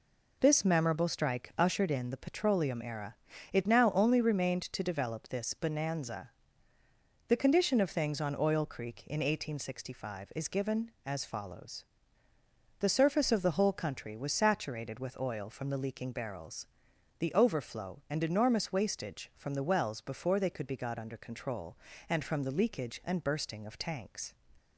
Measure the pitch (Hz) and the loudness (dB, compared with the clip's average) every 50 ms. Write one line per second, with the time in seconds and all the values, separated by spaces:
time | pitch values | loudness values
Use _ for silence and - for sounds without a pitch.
0 | _ _ _ _ _ _ _ _ - 285 285 - - 190 175 160 165 165 160 156 | _ _ _ _ _ _ _ _ 8 8 8 8 4 4 4 6 4 4 2 2
1 | 170 165 - - 156 135 123 127 - - - - 170 185 - - 202 165 147 127 | 2 0 0 0 0 0 0 -2 -6 -6 2 2 2 2 4 2 2 2 2 0
2 | 123 123 131 - - - - - - 208 202 180 156 135 123 120 110 120 117 107 | 0 -4 -6 -8 -10 -12 -10 -2 0 2 2 2 2 0 -2 -4 -6 -6 -6 -6
3 | 104 101 - _ _ _ - - - - - 190 - 196 226 247 247 214 - 185 | -8 -8 -10 _ _ _ -20 -20 -14 0 0 2 4 6 6 6 6 6 6 4
4 | 208 233 254 247 226 226 208 185 180 180 180 180 - - - - 180 180 165 147 | 4 6 4 4 4 4 4 4 2 2 0 0 -2 -6 -6 -2 -2 -2 0 0
5 | 131 117 113 110 - - - 123 117 - - _ - 160 151 151 156 160 165 165 | -2 -2 -4 -6 -8 -6 -6 -6 -4 -6 -6 _ -2 -2 0 0 -2 -2 -2 -4
6 | 135 120 110 92 92 - _ _ _ _ _ _ _ _ _ _ _ _ _ _ | -4 -6 -6 -8 -10 -12 _ _ _ _ _ _ _ _ _ _ _ _ _ _
7 | _ _ _ _ _ _ 240 240 - 269 285 359 349 - 262 226 196 170 - 170 | _ _ _ _ _ _ 0 4 4 4 6 6 4 4 4 2 2 2 0 -2
8 | 151 147 147 135 156 143 143 - 151 156 156 156 151 - - - 120 120 117 - | -2 0 -2 -2 -2 -4 0 0 2 2 2 2 0 -2 -6 -8 -8 -8 -10 -12
9 | - - - 151 139 143 156 151 - - 151 143 - - 127 - - - 127 - | -10 -6 -4 -2 0 0 0 -2 -4 -6 -6 -6 -6 -8 -8 -10 -10 -12 -12 -10
10 | - 107 101 95 98 - - 156 156 - - 196 202 208 214 220 226 226 _ _ | -10 -10 -8 -10 -10 -8 -8 -8 -6 -2 -2 -2 0 0 0 -2 -2 -6 _ _
11 | _ 135 139 135 - - - 107 101 95 87 - - 107 - - - _ _ _ | _ -6 -4 -4 -4 -6 -6 -6 -6 -8 -10 -12 -14 -14 -16 -16 -16 _ _ _
12 | _ _ _ _ _ _ _ _ _ _ _ _ _ _ _ _ - 196 - - | _ _ _ _ _ _ _ _ _ _ _ _ _ _ _ _ 0 0 4 6
13 | 269 294 - - - - 233 196 180 180 151 190 202 202 190 - - 151 131 - | 6 6 6 2 2 4 2 2 2 2 4 4 4 4 4 2 -4 -4 -4 -4
14 | - 110 107 110 131 147 - - 214 214 208 - - - 123 113 117 117 110 123 | -8 -10 -8 -6 -6 -4 0 2 4 2 2 2 -4 -6 -6 -6 -6 -6 -6 -6
15 | 131 127 - - 131 131 117 107 101 107 - - 139 139 139 135 135 135 - - | -6 -8 -4 -4 -4 -2 -2 -4 -6 -8 -8 -6 -4 -4 -2 -2 -2 -4 -4 -6
16 | 131 127 117 123 117 107 98 87 80 - - - - _ _ _ _ _ _ _ | -8 -6 -4 -4 -6 -6 -8 -10 -10 -12 -12 -14 -14 _ _ _ _ _ _ _
17 | _ _ _ _ 170 160 - 185 240 233 165 151 - - - 113 98 92 - 139 | _ _ _ _ -4 2 6 6 6 6 4 -2 -4 -4 -8 -8 -6 -6 -10 -14
18 | _ _ 147 160 160 156 170 196 240 262 233 208 - - - 190 214 202 - - | _ _ -2 -2 0 2 2 2 4 4 4 2 0 0 0 0 0 0 -2 -6
19 | - 104 - - - - _ - - 143 143 139 135 156 190 175 135 107 110 - | -8 -10 -10 -12 -16 -16 _ -10 -6 -4 -4 -2 0 2 2 2 2 0 -4 -6
20 | _ - 135 - - 175 190 202 196 175 - - 143 - 135 - 131 120 117 123 | _ -10 -10 -4 0 0 2 2 0 -2 -2 -4 -6 -6 -4 -4 -4 -4 -4 -6
21 | 110 113 113 - - - 117 - - 139 123 104 85 85 - _ - - - - | -6 -8 -10 -12 -10 -12 -12 -6 -4 -4 -4 -4 -6 -10 -12 _ -20 -20 -20 -20
22 | - - 175 156 135 - 160 143 139 135 131 165 226 226 - - 127 117 - - | -6 -4 -4 -2 -2 -2 -2 -2 -2 -2 2 0 0 0 0 -6 -6 -6 -8 -10
23 | - - 185 175 - 139 151 151 - - 110 107 107 107 - - - - 160 127 | -4 -4 -4 -2 0 -2 -2 -2 -4 -8 -8 -10 -10 -12 -10 -8 -8 -6 -6 -8
24 | 98 - _ - - - - _ _ _ - - _ _ _ | -10 -14 _ -14 -14 -14 -14 _ _ _ -20 -20 _ _ _